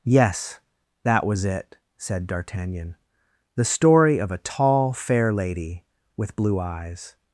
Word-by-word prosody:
"Yes, 120 -7 +2 0.4
that 115 -4 +2
was 100 -2 -1
it," 95 -1 -6 0.2
said 90 -1 -6
D'Artagnan, 90 -1 -8 0.6
"the 120 - 0
story 160 +4 +6
of 105 -2 -4
a 90 0 -7
tall, 135 +3 +2
fair 120 -3 +1
lady, 90 -3 -5 0.3
with 110 0 -7
blue 105 -3 0
eyes." 85 -1 -9
100 Hz, 130 wpm, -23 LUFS, 90-120 Hz, 0.6 s, story